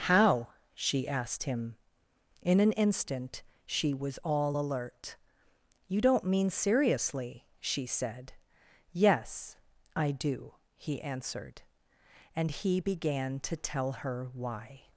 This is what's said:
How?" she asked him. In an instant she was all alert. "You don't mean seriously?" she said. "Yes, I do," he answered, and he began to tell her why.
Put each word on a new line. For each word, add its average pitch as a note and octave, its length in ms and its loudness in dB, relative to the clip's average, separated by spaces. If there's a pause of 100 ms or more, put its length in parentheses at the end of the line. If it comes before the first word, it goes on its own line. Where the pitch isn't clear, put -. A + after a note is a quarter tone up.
How?" F3+ 420 6 (260)
she - 340 -2
asked C3 360 -4
him. A#2 320 -2 (680)
In F3+ 180 4
an G#3 120 6
instant C#3+ 720 -2 (240)
she - 260 0
was C3+ 300 -4
all D3 340 0
alert. C#3 640 -4 (720)
"You G3 120 0
don't B3+ 240 4
mean F#3+ 260 2
seriously?" C#3 960 0 (120)
she - 260 -4
said. B2 480 -6 (600)
"Yes, E3+ 640 2 (400)
I D3 160 2
do," C#3 420 -4 (220)
he - 240 -6
answered, - 600 -8 (720)
and E3 160 0
he F#3 280 0
began C#3 600 -2
to - 160 -4
tell C3+ 360 -4 (120)
her B2+ 300 -4
why. B2 500 -8 (120)